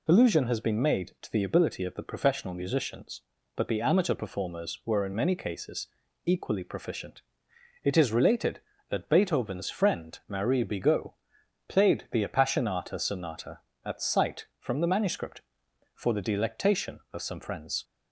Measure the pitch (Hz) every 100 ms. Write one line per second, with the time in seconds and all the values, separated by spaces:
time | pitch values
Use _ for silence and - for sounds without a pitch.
0 | - 190 247 170 120 113 117 107 147 113
1 | 92 _ - 110 98 175 156 - - -
2 | - - 139 - 95 92 90 131 - 87
3 | - - _ _ _ - 110 107 123 185
4 | - 110 104 - 90 85 85 - - 107
5 | 98 98 151 185 - 85 - - - _
6 | _ _ - 185 - 101 90 95 - -
7 | 76 - _ _ _ _ _ _ 143 165
8 | 127 113 160 233 - - _ _ _ 98
9 | - 160 208 143 104 92 - - 202 104
10 | 120 - - 98 107 131 101 101 135 156
11 | - _ _ _ _ _ _ - 202 127
12 | - 113 101 - 135 - 117 90 - 90
13 | - 95 87 78 78 82 _ _ 104 -
14 | - - 87 - - _ - 131 170 190
15 | 208 - - - _ _ _ _ _ _
16 | 123 107 98 101 110 - 196 202 - 76
17 | _ 87 - 90 - 87 80 - - _
18 | _